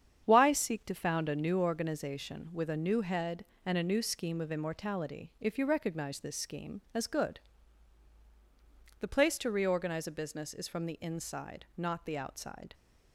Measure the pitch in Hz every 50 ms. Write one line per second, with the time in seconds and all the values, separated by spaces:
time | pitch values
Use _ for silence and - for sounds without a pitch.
0 | _ - _ _ - - 220 240 269 294 285 - - - 233 214 _ - 185 -
1 | - 175 165 165 160 151 147 147 151 165 180 185 180 170 165 156 165 160 156 147
2 | - 143 139 143 - - 170 - - 160 175 165 160 156 156 156 160 180 214 240
3 | 208 170 190 175 170 170 170 170 - _ - _ - 185 180 175 170 175 196 226
4 | 226 - - - - 165 165 165 160 156 160 151 156 156 165 - - 208 202 185
5 | 160 139 143 - - - _ - - 214 - - 269 269 311 294 - 208 160 160
6 | 147 139 139 - - 143 - - - - 160 143 156 151 - 202 _ - - 233
7 | 226 - - 302 214 - - - - - - - - - - - - - - -
8 | - - - - - - - - - - - - - - - - - - - -
9 | - 190 - 269 285 330 320 - - 247 208 202 196 190 180 175 180 175 165 160
10 | 156 165 151 151 156 147 - 156 156 - - - 175 - - 170 170 165 160 -
11 | - 165 165 165 - - - 143 139 - - - - - _ - 170 175 170 170
12 | - - 156 143 131 - - - - - - - - - - - _ _ _ -
13 | _ -